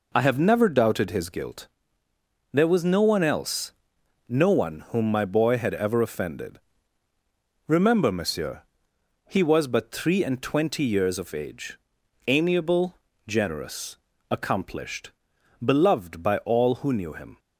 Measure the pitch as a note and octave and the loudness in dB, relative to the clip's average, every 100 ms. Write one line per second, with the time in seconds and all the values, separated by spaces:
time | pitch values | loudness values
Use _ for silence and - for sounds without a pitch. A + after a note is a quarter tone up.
0 | _ - C3+ B2+ F3+ A#3 A3+ B2+ A2+ G#2+ | _ 2 2 4 4 4 4 4 2 2
1 | G2+ G2 E2 D#2+ B1 - - _ _ _ | -2 -2 -4 -8 -10 -12 -20 _ _ _
2 | _ _ _ _ _ C3 E3 F3+ F3 F#3+ | _ _ _ _ _ 0 2 2 2 2
3 | G#3+ G#3 D#3 F2 - - - _ _ _ | 4 4 2 0 -4 -8 -10 _ _ _
4 | _ _ - B2 F#3 E3+ E2+ D#2 - A#2 | _ _ -4 2 4 4 0 -6 -4 -2
5 | A2 G#2+ G2+ G#2+ A2+ A#2+ A#2 E2 G#2 A#2 | 0 0 2 2 2 0 -2 -2 -2 0
6 | A2+ - F2+ C#2+ - - _ _ _ _ | -2 -4 -8 -6 -12 -14 _ _ _ _
7 | _ _ _ _ _ _ - E3 G#3 A#3 | _ _ _ _ _ _ 0 2 4 4
8 | C3 F2+ D#2+ - D2+ A#1+ _ _ _ _ | 2 0 -6 -6 -6 -8 _ _ _ _
9 | _ _ _ G3 D#3 D#3 C#3+ A#2 - - | _ _ _ 0 4 2 2 -2 -2 -6
10 | D#3+ F#3+ C3+ B2+ - D3+ D#3+ - C3+ G2 | -2 0 -2 -6 -4 -4 -2 -2 0 2
11 | F#2 F#2 F2 D2+ C#2+ A#1 - - _ _ | 0 -2 -8 -8 -10 -12 -16 -16 _ _
12 | _ _ - C#3 F3 F3+ D#3+ F3 F3+ _ | _ _ -2 0 2 0 0 0 -2 _
13 | _ _ - A2 G2+ D2+ C2+ - - - | _ _ -4 -2 0 -4 -10 -12 -14 -16
14 | _ _ _ A#2+ - G#2+ - D#2+ B1+ - | _ _ _ -6 -2 -4 -4 -12 -12 -14
15 | - _ _ _ _ _ A#2+ C#3 F#3+ D3+ | -16 _ _ _ _ _ 0 4 4 2
16 | F2 E2 E2+ G2+ - A#2 B2 B2 C#3 A#2 | -4 -6 -2 -2 0 0 2 0 -2 -4
17 | E2+ - C2 G#2 _ | -4 -10 -16 -20 _